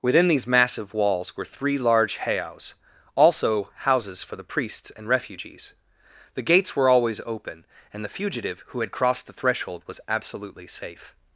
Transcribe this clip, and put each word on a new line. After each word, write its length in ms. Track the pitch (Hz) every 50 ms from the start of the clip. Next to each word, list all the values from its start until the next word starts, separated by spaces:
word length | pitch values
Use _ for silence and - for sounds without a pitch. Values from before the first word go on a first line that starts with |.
Within 260 | - 123 127 165 180
these 200 | 180 160 135 104
massive 460 | 120 127 123 123 123 - - 104 95 -
walls 440 | 107 104 101 95 90 90 - -
were 80 | - 92
three 320 | - - - 135 139 143
large 400 | 135 127 117 117 113 113 104 -
heiaus, 560 | - - 117 107 95 87 82 82 82 - - - _ _ _ _ _ _ _ _
also 540 | 135 147 170 165 - - 113 110 104 98 - _
houses 480 | - - 139 131 127 107 101 92 - -
for 120 | - 104
the 80 | 92 92
priests 480 | - - 156 131 107 - - - -
and 160 | - - 107
refugees. 680 | 107 127 123 - - 98 - - 85 - - - - _ _ _ _ _ _ _ _ - - - _ _
The 80 | 135
gates 340 | 117 131 170 185 190 - -
were 140 | 143 135 131
always 320 | 127 127 120 117 110 101 -
open, 420 | 117 113 107 _ 87 80 82 82 _ _ - _ _ -
and 100 | 107 107
the 60 | 104
fugitive 540 | - - 202 - - 120 98 95 90 - -
who 120 | - - 120
had 120 | 113 104
crossed 360 | - - 135 127 127 - -
the 60 | - 104
threshold 500 | - - 127 123 - - 95 90 87 _
was 140 | - 92 - -
absolutely 580 | - 110 110 - - - 104 101 98 - 92 87
safe. 480 | - - - 101 87 85 - - - _ _ _ _ _